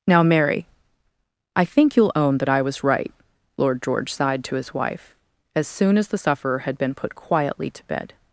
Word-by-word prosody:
"Now, 170 -2 +7
Mary, 160 -3 +3 0.9
I 180 - +4
think 290 - +4
you'll 225 -5 +6
own 145 -2 +3
that 135 0 -1
I 135 0 +4
was 135 +1 -4
right," 135 -1 +1 0.5
Lord 130 -2 0
George 130 - -2
sighed 135 -2 -1
to 130 - -4
his 130 - -7
wife, - - -5 0.4
as 155 -1 0
soon 200 0 +2
as 210 0 +1
the 210 - -2
sufferer 135 -7 -1
had 135 0 -5
been 135 -1 -2
put - - -8
quietly 155 -5 -2
to - - -19
bed. - - -7
145 Hz, 195 wpm, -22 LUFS, 135-175 Hz, 0.9 s, Now